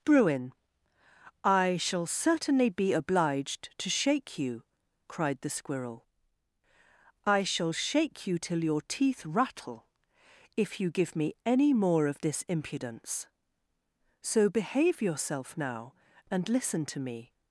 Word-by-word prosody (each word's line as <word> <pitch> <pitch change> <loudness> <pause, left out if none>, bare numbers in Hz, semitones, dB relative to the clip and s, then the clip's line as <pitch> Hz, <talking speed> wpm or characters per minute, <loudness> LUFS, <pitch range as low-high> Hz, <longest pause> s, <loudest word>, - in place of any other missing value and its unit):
"Bruin, 155 - +5 0.9
I 185 -2 +5
shall 170 +1 0
certainly 290 - +3
be 195 -1 0
obliged 155 -4 0
to 190 - -4
shake 280 - +1
you!" 125 -5 -4 0.4
cried 140 -5 -3
the 150 - -5
squirrel. 125 -6 -6 1.2
"I 200 -1 +4
shall 170 -2 0
shake 295 - 0
you 180 -4 -1
till 165 0 -3
your 155 -1 +1
teeth 265 - -1
rattle, 250 - -2 0.7
if 215 -1 -1
you 185 -3 0
give 170 -1 -1
me 155 -2 -1
any 265 +5 +5
more 175 - +4
of 145 0 -4
this 155 -4 -1
impudence. 145 - -5 0.9
So 210 -2 +4
behave 270 - +1
yourself 145 -7 -3
now, 130 -4 -6 0.4
and 190 +1 -1
listen 220 - 0
to 145 - -6
me. 120 -3 -9
170 Hz, 125 wpm, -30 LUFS, 145-220 Hz, 1.2 s, Bruin